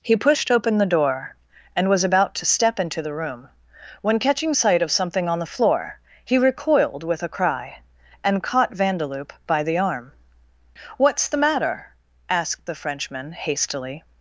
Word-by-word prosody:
He 225 - +4
pushed 285 +7 +2
open 230 -3 +3
the 205 - +3
door, 145 -7 0 0.4
and 180 +1 +2
was 195 -1 +4
about 190 +1 +3
to - - -5
step 225 -2 +3
into 165 -3 -3
the 155 -1 -6
room, 145 -6 -7 0.5
when 220 +2 +2
catching 285 +5 +1
sight 210 -10 +4
of 165 - 0
something 180 +1 +1
on 170 0 -1
the 170 - -4
floor, 275 - 0 0.2
he 255 - +2
recoiled 265 - +2
with 170 0 -3
a 170 - -3
cry, - - -3 0.4
and 195 -1 +1
caught 255 0 +1
Vandeloup 160 -8 -3
by 155 -2 +1
the 160 +3 -1
arm. 180 - -3 0.8
'What's 285 +2 +3
the 295 - -3
matter?' 290 -2 0 0.4
asked 170 +1 -2
the 170 - -5
Frenchman, 140 -1 -7
hastily. 145 -3 -4
185 Hz, 165 wpm, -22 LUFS, 155-235 Hz, 0.8 s, He